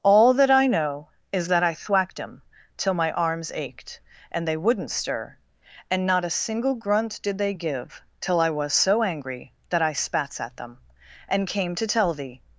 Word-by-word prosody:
All 215 +5 +8
that 270 +1 +5
I 265 0 +7
know 150 - -1 0.2
is 180 -3 -1
that 175 -1 +4
I 170 -2 +2
thwacked 190 +2 0
'em - - -10 0.3
till 190 -1 0
my 165 -2 +1
arms 165 -1 -2
ached, - - -8 0.3
and 165 - -3
they 160 0 0
wouldn't 225 +10 0
stir, - - -4 0.5
and 185 0 +1
not 180 -1 +3
a - - -3
single 230 +8 0
grunt 215 -2 -1
did 200 -1 -3
they 200 -1 0
give; 160 -9 -6 0.2
till 175 -2 +1
I 165 0 +4
was 145 -1 -3
so 205 +10 +5
angry 135 - -5 0.2
that 170 -2 +1
I 155 -1 +2
spats 140 0 -2
at 120 +1 -7
them, 120 0 -12 0.5
and 195 0 +1
came 180 -2 -2
to 225 - -1
tell 210 -6 +2
thee. 130 -3 -10
180 Hz, 190 wpm, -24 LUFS, 160-205 Hz, 0.5 s, All